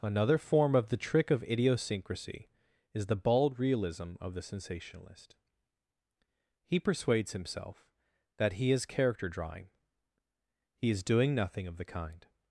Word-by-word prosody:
Another 105 +9 +3
form 150 -3 +4
of 125 -4 +4
the 120 +2 -1
trick 155 +7 +2
of 150 -7 +3
idiosyncrasy 115 -4 -1 0.4
is 105 -2 -4
the 110 - 0
bald 125 +7 +3
realism 90 -10 -1
of 90 0 -9
the 90 - -7
sensationalist. 95 -3 -12 1.3
He 180 - +1
persuades 125 - +1
himself 90 -6 -10 0.5
that 105 -2 +1
he 130 +7 +1
is 130 -3 +2
character 120 -8 0
drawing. 85 +2 -9 1.1
He 120 - -1
is 100 -4 -1
doing 120 +6 +4
nothing 100 -3 -3
of 85 -1 -12
the 90 - -8
kind. 85 -1 -10
110 Hz, 140 wpm, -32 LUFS, 95-130 Hz, 1.3 s, form